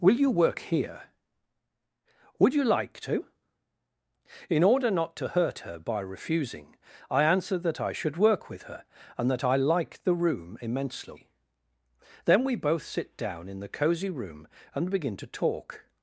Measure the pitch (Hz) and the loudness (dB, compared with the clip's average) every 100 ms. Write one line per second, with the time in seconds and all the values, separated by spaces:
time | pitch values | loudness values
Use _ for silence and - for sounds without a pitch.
0 | 175 240 277 175 165 - - 160 90 - | 6 6 4 4 2 2 -2 -2 -2 -8
1 | - _ _ _ _ _ _ _ _ _ | -18 _ _ _ _ _ _ _ _ _
2 | _ _ - _ 226 294 254 147 104 - | _ _ -20 _ 4 4 2 2 0 -8
3 | - 196 - _ _ _ _ _ _ _ | -4 -4 -4 _ _ _ _ _ _ _
4 | _ _ _ - - 156 180 262 240 180 | _ _ _ -20 -2 4 6 4 2 0
5 | 165 - 127 180 160 - 104 85 85 107 | -2 -4 -2 0 0 -2 -12 -8 -4 -4
6 | 98 95 - 165 127 78 73 _ - - | -4 -8 -4 -2 -2 -8 -16 _ -20 -20
7 | - 131 151 185 - 180 170 147 104 104 | -2 2 4 2 0 -2 -2 -2 -4 -2
8 | 156 156 214 208 - 92 - 76 - - | -4 2 2 2 -4 -14 -12 -14 -16 -20
9 | - - 123 127 131 135 135 175 151 - | -12 -2 0 2 2 2 4 2 0 -4
10 | - 175 170 113 85 101 113 127 139 - | -2 2 0 0 -6 -8 -4 -2 -4 -8
11 | - 76 _ _ _ _ _ _ _ _ | -14 -16 _ _ _ _ _ _ _ _
12 | - - - 196 262 220 147 165 - - | -20 -4 4 4 4 0 0 0 -2 -6
13 | - - 110 85 90 98 98 - 151 165 | -6 -6 -6 -6 -8 -8 -8 -2 0 0
14 | 190 156 95 76 - - - 139 180 190 | -2 -4 -8 -10 -18 -20 -10 -4 -2 -2
15 | 143 101 - - 165 85 - - _ _ | -2 -6 -10 -4 -2 -2 -10 -20 _ _